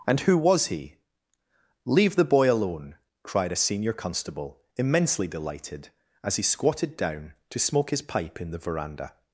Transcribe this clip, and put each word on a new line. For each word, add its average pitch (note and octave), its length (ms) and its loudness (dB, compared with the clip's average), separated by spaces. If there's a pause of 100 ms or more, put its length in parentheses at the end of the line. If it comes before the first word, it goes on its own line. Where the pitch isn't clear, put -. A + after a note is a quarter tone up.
"And - 140 2
who F#3 160 4
was E3+ 300 4
he? C#2+ 300 -8 (880)
Leave F3 300 4
the F3 100 6
boy C3+ 260 6
alone," E2+ 440 -2 (280)
cried F2+ 280 0
a F2 40 -4
senior G#2+ 380 0
constable, D2+ 680 -8 (160)
immensely C#3 500 0
delighted, D#2 640 -10 (340)
as G2+ 120 -2
he G#2+ 80 -2
squatted D3 540 0
down D#2 360 -4 (160)
to - 100 -6
smoke D3 300 0
his C#3+ 120 -2
pipe - 400 -6
in E2+ 120 -8
the E2+ 60 -8
veranda. D2+ 560 -6 (200)